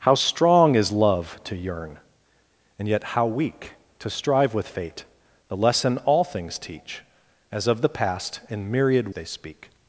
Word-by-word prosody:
How 130 +1 +6
strong 165 +3 +5
is 105 -4 +3
love 100 -6 +1
to 105 - -8
yearn, 85 -4 -9 0.8
and 100 - -6
yet 105 0 0
how 120 -1 0
weak 130 +8 -5 0.2
To - - -7
strive 135 -4 +1
with 105 - -3
fate: 80 -2 -10 0.4
the - - -8
lesson 120 +5 +2
all 145 +5 +5
things 90 - -8
teach, - - -13 0.5
As 105 +2 -4
of 120 -1 +1
the - - +4
past 95 - -4
in 105 -2 -8
myriad 130 -3 +2
they 85 - -11
speak. 80 -2 -13
110 Hz, 165 wpm, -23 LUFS, 95-135 Hz, 0.8 s, How